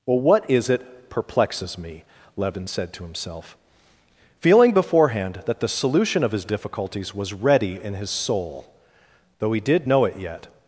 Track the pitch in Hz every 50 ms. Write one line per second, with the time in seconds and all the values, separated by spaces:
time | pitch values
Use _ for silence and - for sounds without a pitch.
0 | _ - 123 127 127 151 196 220 - - 131 120 110 - 127 123 - - - -
1 | - _ - 117 - - - 123 110 - - - 95 87 - 90 82 82 80 80
2 | - _ _ _ - _ _ 98 101 98 92 95 92 92 - - 92 85 - -
3 | 92 85 85 - - 90 82 82 - - - _ _ _ _ _ _ _ _ _
4 | _ _ _ _ _ _ _ _ - 170 196 226 240 247 208 190 180 - - 165
5 | 156 135 110 104 95 95 90 92 - - 113 - 117 113 - - - 131 135 180
6 | 220 208 - 185 139 107 107 101 87 92 107 101 - 104 - - 98 95 - 104
7 | 95 - - 101 101 95 104 92 107 139 143 127 110 92 90 101 - 104 101 92
8 | 101 95 - - - - 117 98 90 80 71 69 64 - _ _ _ _ _ _
9 | _ _ _ _ _ _ _ _ 110 110 113 110 101 135 151 180 147 131 135 135
10 | 120 95 - 95 95 82 82 85 - - _ _ _